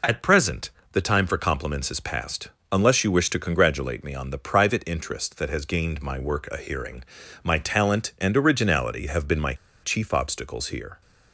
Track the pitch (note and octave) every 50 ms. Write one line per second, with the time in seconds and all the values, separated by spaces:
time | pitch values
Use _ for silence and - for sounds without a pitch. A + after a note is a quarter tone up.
0 | - - A2+ - - - G3 G3 B2+ F2 B1+ A1+ - - _ _ _ _ - F#2+
1 | F2+ - G#2+ G2 F#2+ F2 G2 E2+ - - D#2 C#2 - D2 D2 C#2+ C2+ - D2+ -
2 | - - - A#1 - - - - - - _ _ _ _ - G2 G2+ A#2+ C3 -
3 | - G#2 F2+ F2+ E2+ - - F2 - F#2+ E2+ E2+ F2+ E2 C#2+ C#2 C2 B1+ A#1+ A1
4 | - D2 C#2 C2 C2+ C2+ C#2 C#2 _ - - G2 G2+ G#2 A#2 G#2+ - - E2+ D#2+
5 | - - - - - - - - D#2+ C2+ E2 D#2 D2 - F2 E2+ E2 E2 D#2 D2
6 | D2 C#2 C2+ C2+ C2+ D2 D2 C#2 - - - - - - C#2+ C2 A#1 - A#1+ B1
7 | - - - - - - - - _ E2+ D#2+ D#2 - - - G#2+ G#2 G2+ G2+ G#2+
8 | G#2 - _ _ - F#2+ G#2+ C#3 C#3 D#3 C#3+ A#2+ A#2 G2 D#2+ C2+ B1 A#1 A1+ A#1+
9 | B1 C2 C#2+ E2 C#2+ C#2 D#2 D#2 D2 C#2 C2+ - _ _ _ _ _ - - A2+
10 | G#2+ - - C2+ B1+ - - - A#1 - - A#1 - - - A#1 A1+ - - -
11 | _ _ _ _ _ _